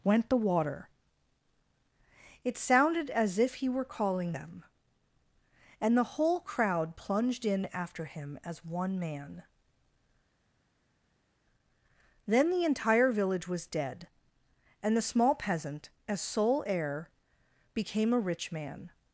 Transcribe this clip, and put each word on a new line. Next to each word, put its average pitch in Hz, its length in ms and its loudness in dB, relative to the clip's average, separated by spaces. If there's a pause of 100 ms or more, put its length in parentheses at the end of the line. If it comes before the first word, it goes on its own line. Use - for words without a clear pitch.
went 214 260 2
the 262 80 4
water; 165 520 0 (1500)
it 247 140 -2
sounded 294 540 4
as 208 260 0
if 247 180 2
he 262 140 -2
were 254 160 -2
calling 185 480 -2
them, 165 380 -8 (1120)
and 226 160 4
the 247 200 2
whole 339 260 2
crowd 170 560 0
plunged 233 480 -2
in 196 220 0
after 175 360 -8
him 147 400 -10
as 165 180 -10
one 180 380 -4
man. 165 440 -8 (2750)
Then 269 260 4
the 359 120 2
entire 240 480 4
village 190 380 0
was 175 180 -6
dead, 151 400 -6 (760)
and 220 140 2
the 226 60 2
small 240 340 2
peasant, 160 540 -6 (180)
as 208 140 -4
sole 233 440 0
heir, 160 440 -4 (640)
became 220 400 0
a 233 120 2
rich 175 240 -4
man. 156 420 -10 (220)